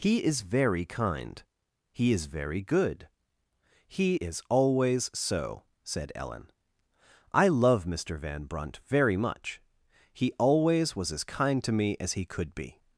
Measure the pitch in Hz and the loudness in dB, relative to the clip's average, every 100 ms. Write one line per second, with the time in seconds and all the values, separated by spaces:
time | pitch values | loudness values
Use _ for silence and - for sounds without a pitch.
0 | 202 233 - 143 92 120 131 87 87 - | 2 2 0 -2 -2 2 2 0 -4 -2
1 | 110 73 57 - _ _ _ _ _ - | -2 -2 -8 -14 _ _ _ _ _ 0
2 | 120 101 76 78 73 87 98 175 175 - | 2 2 -2 -6 -4 -6 0 0 0 -4
3 | - _ _ _ _ _ _ _ _ - | -16 _ _ _ _ _ _ _ _ -2
4 | 190 180 85 78 _ 127 135 131 127 127 | 0 0 -4 -8 _ 4 4 4 2 0
5 | - - - 92 60 53 _ _ - - | -2 -6 -2 -2 -4 -10 _ _ -10 -8
6 | 71 - 65 58 - _ _ _ _ _ | -8 -8 -10 -10 -16 _ _ _ _ _
7 | _ - _ - 190 135 123 117 85 85 | _ -20 _ 2 4 6 6 4 0 -6
8 | - 80 76 73 71 80 73 - _ 143 | -6 -8 -6 -8 -6 -6 -8 -12 _ 2
9 | 127 92 113 - - - _ _ _ _ | 4 2 -2 -4 -12 -14 _ _ _ _
10 | _ - 123 - 123 156 160 165 160 98 | _ -2 -2 2 4 4 4 2 0 -2
11 | 85 76 - - 139 135 - 110 104 - | -6 -6 -8 -2 0 0 0 0 0 -2
12 | 90 - 90 - 80 - 64 _ _ | -4 -4 -6 -6 -6 -8 -12 _ _